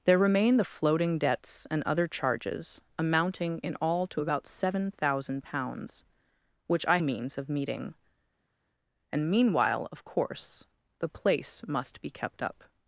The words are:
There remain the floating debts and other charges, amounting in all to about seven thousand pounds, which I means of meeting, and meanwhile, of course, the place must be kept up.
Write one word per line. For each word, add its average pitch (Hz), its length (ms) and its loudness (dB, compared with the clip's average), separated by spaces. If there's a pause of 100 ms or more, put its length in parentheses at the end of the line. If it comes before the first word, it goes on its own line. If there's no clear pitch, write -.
There 180 140 8
remain 202 400 6
the 214 80 4
floating 165 540 2
debts - 500 -2
and 156 140 0
other 165 240 0
charges, - 760 -4 (160)
amounting 165 600 0
in - 160 -6
all 175 320 0
to - 140 -4
about 147 260 -2
seven 196 420 -2
thousand 139 540 -2
pounds, 127 600 -6 (640)
which 170 220 0
I 175 100 4
means 131 380 -2
of 139 140 -6
meeting, 143 440 -4 (1160)
and 151 180 0
meanwhile, 156 600 2
of - 140 -16
course, - 600 -4 (340)
the 165 100 -4
place - 580 0
must - 340 -4
be - 100 -8
kept - 300 -8
up. - 220 -6 (240)